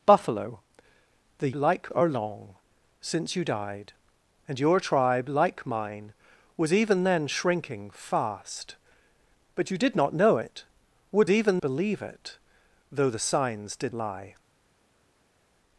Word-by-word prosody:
Buffalo, 115 - +5 0.8
the 145 -3 -1
like 155 +5 +1
are 170 - +3
long 105 -7 -6 0.5
since 170 +2 -3
you 180 - -1
died, 105 -9 -6 0.5
and 135 -1 -7
your 165 +6 +5
tribe, 130 -5 +2
like 150 +2 0
mine, 105 -2 -6 0.4
was 165 0 0
even 205 -2 +4
then 175 -6 +2
shrinking 140 - -2
fast, - - -5 0.8
but 180 - -2
you 185 - -3
did 260 -5 +1
not 140 +1 +2
know 210 +7 +6
it; - - -8 0.5
would 210 0 +4
even 205 -2 +4
believe 175 +8 -2
it; - - -12 0.6
though 135 -1 +2
the 110 - -6
signs 110 - -1
did 130 -4 -5
lie. 100 -4 -8
145 Hz, 125 wpm, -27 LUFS, 110-180 Hz, 0.8 s, know